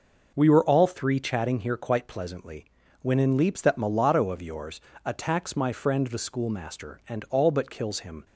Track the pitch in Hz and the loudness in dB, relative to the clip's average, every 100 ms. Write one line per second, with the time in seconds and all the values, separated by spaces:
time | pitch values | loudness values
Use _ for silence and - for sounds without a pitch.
0 | _ _ _ - 151 151 - 147 180 - | _ _ _ 4 6 8 6 4 4 2
1 | 135 135 - 123 117 127 104 120 - 123 | -2 0 -2 -2 0 -2 -2 -6 0 -2
2 | - 104 87 90 82 78 _ _ _ _ | -2 -8 -8 -10 -12 -16 _ _ _ _
3 | 127 131 135 131 175 - 147 131 107 107 | 0 2 4 2 0 2 0 2 -2 2
4 | 131 160 98 87 85 78 76 - - - | 2 2 0 -4 -8 -10 -10 -14 -20 -12
5 | - 147 - 170 - 151 127 117 143 135 | -10 -8 -4 -4 -4 -4 -4 -2 -2 0
6 | 127 113 - 127 117 104 78 - 76 - | -2 -4 -8 -4 -4 -4 -8 -14 -16 -18
7 | - 110 - 131 160 139 - - 110 101 | -12 -12 -4 0 2 0 -4 -6 -6 -6
8 | 90 78 - | -10 -16 -16